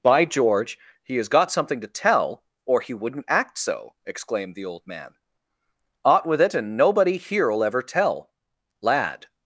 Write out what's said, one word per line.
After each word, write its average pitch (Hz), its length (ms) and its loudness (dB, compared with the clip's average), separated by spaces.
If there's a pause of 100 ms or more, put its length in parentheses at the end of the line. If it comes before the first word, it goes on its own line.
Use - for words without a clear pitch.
"By 143 220 6
George, 117 540 0 (240)
he 131 140 -6
has 110 120 -4
got 165 220 4
something 151 300 -2
to 104 60 -10
tell, 113 560 0 (220)
or 123 160 2
he - 120 -10
wouldn't 120 340 -8
act 220 320 -2
so!" 57 340 -6 (100)
exclaimed 98 520 -8
the 98 100 -10
old 87 220 -12
man; 85 260 -12 (920)
"ought 156 220 4
with 156 160 0
it 202 140 2
and 110 200 -4
nobody 185 440 2
here'll 123 440 0
ever 113 200 -2
tell, 127 480 -2 (500)
lad." 110 460 -2 (180)